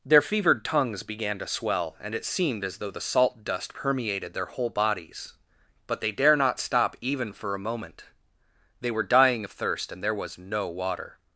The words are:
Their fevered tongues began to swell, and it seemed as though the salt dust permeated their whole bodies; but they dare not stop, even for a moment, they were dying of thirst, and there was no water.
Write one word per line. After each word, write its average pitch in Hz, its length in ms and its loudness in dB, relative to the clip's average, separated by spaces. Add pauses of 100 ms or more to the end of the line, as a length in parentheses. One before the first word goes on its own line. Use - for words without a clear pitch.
Their 147 180 8
fevered 170 440 2
tongues 123 380 0
began 107 360 -4
to 92 80 -6
swell, 92 520 -2
and 107 160 -6
it 107 100 -6
seemed 127 380 -2
as 95 160 -6
though 104 120 -6
the - 80 -10
salt 123 440 2
dust - 320 -6
permeated 107 600 -2
their 92 120 -4
whole 120 240 -4
bodies; 104 640 -2 (540)
but 120 120 -2
they 110 120 -4
dare 147 260 4
not 135 220 2
stop, 117 420 0
even 127 320 -2
for 101 200 -4
a 98 60 -4
moment, 104 460 -8 (760)
they 120 100 -2
were 110 120 0
dying 123 400 6
of 101 100 -8
thirst, 95 400 -4
and 92 120 -10
there 107 120 0
was 92 220 -6
no 98 320 -4
water. 90 500 -4 (160)